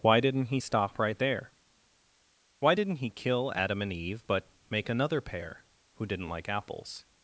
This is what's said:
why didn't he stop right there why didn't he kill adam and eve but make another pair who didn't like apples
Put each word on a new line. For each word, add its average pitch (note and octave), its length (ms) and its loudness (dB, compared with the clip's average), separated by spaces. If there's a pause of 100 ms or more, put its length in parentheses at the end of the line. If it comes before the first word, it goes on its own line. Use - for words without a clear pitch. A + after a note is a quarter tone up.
why A2+ 180 8
didn't C3+ 260 2
he C3 140 -2
stop G#2+ 420 0
right G#2+ 200 0
there B2+ 340 -2 (1080)
why D3+ 140 6
didn't G3 240 0
he B2 120 -4
kill B2+ 460 -2
adam G2 260 0
and G2+ 120 -4
eve F2 340 -6
but F#2+ 180 0 (240)
make G#2+ 200 -2
another C3+ 320 0
pair E2+ 420 -10 (320)
who A2+ 100 -6
didn't F#2 240 -4
like E2+ 200 -6
apples - 560 -8 (200)